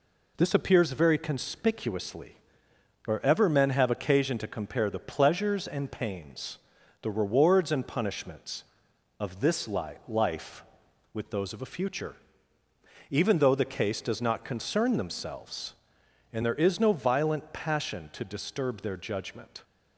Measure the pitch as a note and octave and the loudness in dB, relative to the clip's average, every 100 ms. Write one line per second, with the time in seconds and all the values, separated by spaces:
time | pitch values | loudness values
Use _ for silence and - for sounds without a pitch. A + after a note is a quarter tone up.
0 | _ _ _ - F#3 - - F3+ D#3+ B2+ | _ _ _ 0 2 2 6 6 6 4
1 | E3 D#3 - C3+ - - A3+ A3 A#2 F#2 | 4 4 0 -4 -6 0 0 0 -4 -4
2 | - E2+ - - _ _ _ _ _ _ | -8 -12 -14 -18 _ _ _ _ _ _
3 | - A2 C3 E3 G3 D3 C#3 C3 B2+ A#2+ | -4 0 2 4 4 4 4 4 2 2
4 | - C#3 - A#2 G#2+ - G#2 B2+ G#2+ F#2+ | 2 2 2 -4 -4 -6 -4 0 0 -2
5 | - - C#3+ F3 G#3 G3+ - C#3+ C#3 - | -8 4 4 4 -2 -4 -4 -6 -8 -6
6 | A2+ F#2 D2+ C2 - - _ _ _ _ | -6 -6 -12 -12 -12 -14 _ _ _ _
7 | A#2 G#2 G2+ A#2+ D#3+ F#3+ E3 D3 B2 C3+ | -4 -2 2 4 6 6 4 -2 -2 -4
8 | G#2+ - - D#2+ - - - _ _ _ | -4 -4 -10 -14 -14 -14 -16 _ _ _
9 | _ _ G2+ F#2 C#3 E3+ - G2+ D#2 D2+ | _ _ -8 0 0 0 -4 -4 -4 -12
10 | - A2 G2+ D#2+ - - - _ _ _ | -4 2 2 0 -8 -18 -20 _ _ _
11 | _ A2 G2+ G#2 G2 G#2+ C3 - F#3+ - | _ -8 -4 -4 -4 -6 -10 -6 -6 -6
12 | F2 - _ _ _ _ _ _ _ - | -10 -12 _ _ _ _ _ _ _ -20
13 | - C3+ F#3 F3 C#3 C3+ C3 - G#2 A2 | -2 0 4 6 6 6 0 0 0 0
14 | - G#2+ A#2+ A2 - A#2 - G#3+ B3 F#3+ | -4 -2 0 -2 -4 -6 -2 0 2 0
15 | F2+ - D#2+ C#2 - - - - _ _ | -2 -6 -8 -10 -12 -12 -12 -16 _ _
16 | _ _ _ A2+ A#2 A#2+ E3+ F3+ A3 E3 | _ _ _ -2 -2 2 2 4 2 4
17 | B2 C3 D#3 D3+ - - D#3+ D3+ - F#2+ | 2 2 2 -2 -6 -8 -2 -2 -2 -8
18 | D#2 - G2+ G2+ - - B2+ A2 G#2+ F#2 | -10 -10 -8 -8 -8 -4 -4 -4 -6 -6
19 | - G2 - A2+ B2 - _ _ _ | -4 -6 -6 -14 -18 -20 _ _ _